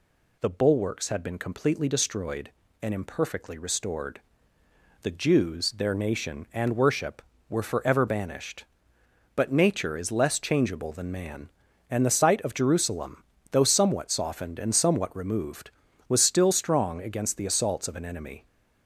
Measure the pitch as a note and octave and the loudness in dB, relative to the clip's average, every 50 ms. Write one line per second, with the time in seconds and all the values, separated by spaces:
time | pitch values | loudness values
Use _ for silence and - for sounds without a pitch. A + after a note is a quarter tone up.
0 | _ _ _ _ _ _ _ _ - G#2 F2+ _ B2+ C#3+ D#3 B2+ G2+ F#2+ - - | _ _ _ _ _ _ _ _ -6 -6 0 _ 4 4 4 4 0 -4 -6 -8
1 | - - G#2+ F#2+ E2+ - F2+ F2+ - F#2+ F2+ - - D3+ D#3+ D#3 D#3 C3+ D3 C#3 | -6 -6 -4 -4 -4 -6 -8 -6 -8 -8 -8 -2 -2 -2 0 0 -2 -2 0 0
2 | - - - G#2 F2+ D#2+ C#2+ C#2+ C#2 - _ _ _ _ _ _ - A2 G#2 F#2+ | -2 -2 -4 -6 -6 -4 -6 -8 -10 -14 _ _ _ _ _ _ -6 -4 -4 -4
3 | F2+ - - - D#3+ - - F#2 - - E2+ D#2+ E2+ F2+ - - - G2+ E2 D#2 | -6 -6 -4 -4 -4 -4 -4 -10 -10 -12 -12 -10 -6 -6 -6 -4 -4 -4 -6 -4
4 | C#2+ C#2 - - _ _ _ _ _ _ _ _ _ _ _ _ _ _ _ _ | -6 -8 -10 -14 _ _ _ _ _ _ _ _ _ _ _ _ _ _ _ _
5 | - G#2 F2 F2+ - D3 F3+ D3 F#2 E2 D#2+ E2+ F2 - - G2+ G2+ G#2 G2 G2+ | -6 -6 -6 0 2 4 6 6 4 2 -4 -4 -4 -6 -2 -2 -2 0 0 0
6 | G#2 G#2+ A2 - - - D2+ C#2+ - _ - A2+ A#2 A#2+ A#2 A2+ B2+ C#3+ C3+ - | 0 0 -2 -2 -4 -8 -8 -10 -12 _ -4 -2 0 0 2 4 4 2 2 0
7 | - C#2+ - - _ _ _ _ _ _ G#2+ A2+ G2+ - - A#2 - C3 C3+ C3+ | -6 -8 -10 -12 _ _ _ _ _ _ -4 -4 -2 0 -2 0 2 2 2 2
8 | B2+ A2 A2 G#2 G2 E2+ - C2 - - - - - _ _ _ _ _ _ _ | 2 2 0 -2 -2 -6 -8 -10 -12 -12 -14 -14 -18 _ _ _ _ _ _ _
9 | _ _ _ _ _ _ _ - B2+ - C3+ D3+ F3+ G3+ G3 - - E2 D2+ D#2+ | _ _ _ _ _ _ _ -2 0 2 4 4 4 4 2 0 -4 -4 -4 -4
10 | F2 - A2+ A2+ C3 D3+ - - - - D#3 C#3+ B2+ G2 F#2+ D2+ D#2+ D#2+ D#2+ F#2 | -6 -2 2 2 2 2 0 -4 -2 0 2 2 2 0 0 -6 -8 -8 -8 -6
11 | F2+ F2+ F2+ F#2 F2+ D#2 C#2+ C#2 D2 - _ _ _ _ _ _ _ _ B2 A#2+ | -6 -6 -6 -6 -8 -10 -10 -12 -14 -16 _ _ _ _ _ _ _ _ 2 2
12 | B2+ B2 - - D#3 D#3+ G3 A3+ - - - - C3 C3 D#3 F3 - - G2+ E2 | 4 4 6 6 6 6 6 4 0 -6 -2 2 4 4 4 4 2 0 -2 -4
13 | C#2+ C2 - - _ _ _ _ _ - - C3+ C3+ - - - G3 G3 C3+ E2+ | -6 -10 -12 -18 _ _ _ _ _ 0 4 4 4 6 6 4 4 4 2 -2
14 | - - - - E2+ D#2 - - F2+ E2+ E2+ E2+ G2+ A2 A2 - - E3+ E3 A2 | -2 -4 -4 -2 -2 -4 -4 -6 -8 -8 -6 -4 -4 0 2 4 4 4 4 2
15 | F#2+ - - F#2+ F2+ F#2+ A2 A2 D#2 D2 - - - - _ _ _ _ _ _ | 0 -2 -4 -8 -4 -2 -2 -2 -2 -4 -8 -12 -16 -20 _ _ _ _ _ _
16 | _ _ B2 B2 - - - F3 F3+ F#3+ F#3 - - - D#3+ D3 G#2+ F2 E2 E2+ | _ _ 4 4 4 4 4 4 4 4 4 2 0 2 2 2 2 0 -4 -6
17 | F#2 A2 G#2 G#2+ G#2 - - - G2+ F#2+ - - A#2+ G#2 F2+ - - - D#2 E2+ | -8 -6 -6 -4 -4 -4 -4 -4 -2 -2 0 0 2 0 0 -2 -4 -8 -8 -8
18 | E2+ F2 F2 E2 D2+ C2+ C2+ C#2 _ _ _ _ _ _ _ _ _ | -8 -8 -8 -8 -10 -10 -12 -14 _ _ _ _ _ _ _ _ _